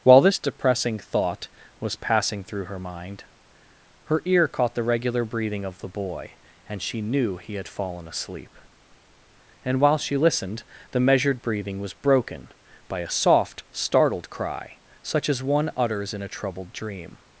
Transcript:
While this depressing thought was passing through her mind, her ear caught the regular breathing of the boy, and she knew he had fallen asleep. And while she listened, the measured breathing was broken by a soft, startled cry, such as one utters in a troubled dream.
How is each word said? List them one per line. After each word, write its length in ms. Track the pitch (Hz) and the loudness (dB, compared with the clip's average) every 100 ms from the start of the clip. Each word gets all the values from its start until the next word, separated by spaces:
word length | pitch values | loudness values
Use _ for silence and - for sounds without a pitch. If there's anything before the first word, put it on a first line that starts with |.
While 180 | 127 131 | 10 10
this 180 | 170 - | 10 2
depressing 600 | 139 - 131 123 123 107 | -6 0 0 2 -2 -4
thought 480 | - 110 92 98 - - - _ | -2 0 0 -2 -10 -18 -20 _
was 160 | 110 | -6
passing 480 | - - 113 - 101 | -6 0 2 2 -6
through 220 | 92 101 | -6 -8
her 140 | 90 95 | -6 -8
mind, 440 | 90 87 90 98 - _ _ - - _ _ _ | -8 -10 -10 -14 -16 _ _ -20 -20 _ _ _
her 180 | - 156 | -4 -2
ear 220 | 185 180 160 | 2 2 2
caught 260 | - 123 | 0 0
the 100 | - | 0
regular 400 | 117 120 120 120 | 0 0 0 -2
breathing 400 | 113 117 110 104 | -2 -2 -2 -2
of 160 | 98 92 | -6 -8
the 80 | 95 | -10
boy, 440 | 104 98 78 69 - - _ - | -6 -6 -6 -10 -18 -20 _ -12
and 140 | 104 | -8
she 200 | - 117 | -6 -4
knew 380 | 107 139 117 90 | -2 0 0 -4
he 140 | - | -8
had 140 | 101 95 | -10 -8
fallen 400 | - 95 87 82 | -6 -6 -8 -10
asleep. 500 | - - 87 - - - _ _ - _ _ _ _ _ _ | -10 -8 -10 -12 -20 -20 _ _ -20 _ _ _ _ _ _
And 160 | 127 131 | -2 2
while 200 | 143 151 | 4 2
she 180 | - 143 | -2 2
listened, 460 | 156 - 92 110 - - - | 2 2 -6 -10 -12 -20 -4
the 80 | 123 | 2
measured 440 | 127 135 139 127 | 4 4 2 -2
breathing 360 | - 104 101 98 | -2 -4 -4 -6
was 140 | 98 | -8
broken 540 | - 143 135 - 76 64 - _ - _ | -2 2 2 2 -12 -16 -20 _ -20 _
by 120 | 92 | -6
a 80 | 85 | -4
soft, 540 | - 185 143 98 - - | 0 4 4 4 -8 -16
startled 600 | - - - 147 95 - | -8 2 4 4 0 -8
cry, 400 | - 87 71 - - _ - | -6 -6 -6 -10 -20 _ -18
such 260 | - 151 147 | -4 -2 0
as 140 | 127 | -2
one 260 | 135 147 156 - | 0 0 0 0
utters 380 | 120 104 101 | 0 0 -4
in 80 | 101 | -6
a 60 | 98 | -8
troubled 440 | - 101 90 90 | -6 -6 -6 -12
dream. 440 | - 110 95 85 - _ _ | -10 -8 -8 -12 -16 _ _